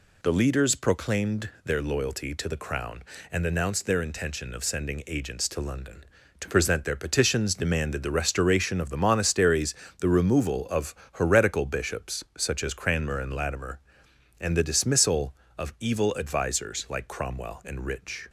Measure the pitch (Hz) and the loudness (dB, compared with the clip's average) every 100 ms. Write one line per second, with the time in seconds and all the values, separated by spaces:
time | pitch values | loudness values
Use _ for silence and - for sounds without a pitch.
0 | _ _ 85 85 127 135 139 - - 92 | _ _ 0 4 4 4 2 2 2 0
1 | - 104 104 107 110 - - 76 73 71 | 0 0 0 -2 -6 -10 -4 -2 0 -2
2 | 67 - 69 73 - 78 - 69 60 58 | -2 -6 -8 -6 -6 -8 -6 -6 -6 -12
3 | - - - 92 85 85 90 101 - 92 | -16 -20 -6 -2 0 2 0 -2 0 0
4 | 80 76 78 71 65 60 - 76 71 71 | 0 -6 -8 -8 -10 -6 -4 -4 -4 -6
5 | - 76 65 60 - - 71 67 67 - | -6 -6 -6 -6 -4 -4 -6 -6 -10 -16
6 | - - - _ - 92 85 82 76 71 | -20 -20 -20 _ 2 4 4 2 0 -4
7 | 76 - 123 120 104 - 85 82 78 73 | 0 2 4 2 0 0 0 2 0 -2
8 | 78 78 80 - 90 92 - 92 73 73 | -2 0 0 2 4 4 2 -2 -4 0
9 | 101 110 95 - 90 80 76 - - - | 2 4 2 4 4 4 0 -6 -18 -2
10 | 90 87 87 135 120 67 - 82 76 - | 4 6 6 4 4 -2 -2 -2 -4 -14
11 | - - 85 104 107 - 71 69 - - | -18 -2 6 6 6 2 -2 -2 -4 -8
12 | - - - - - - 80 - 90 82 | -8 -10 -10 -6 -4 -2 -4 -4 0 0
13 | 73 69 65 67 71 67 65 69 _ _ | 0 -4 -4 -4 -4 -6 -10 -14 _ _
14 | _ _ _ _ 87 82 78 78 123 135 | _ _ _ _ 0 2 2 2 2 4
15 | - 80 69 - _ - 78 - 113 107 | 4 2 -2 -8 _ -10 -10 -4 -2 2
16 | 104 - 73 73 65 - 52 - - 65 | 0 0 -2 -2 -2 -4 -4 -10 -6 -8
17 | 64 - 67 64 57 57 - 65 65 65 | -8 -6 -6 -6 -10 -12 -10 -8 -6 -8
18 | - - - | -8 -14 -12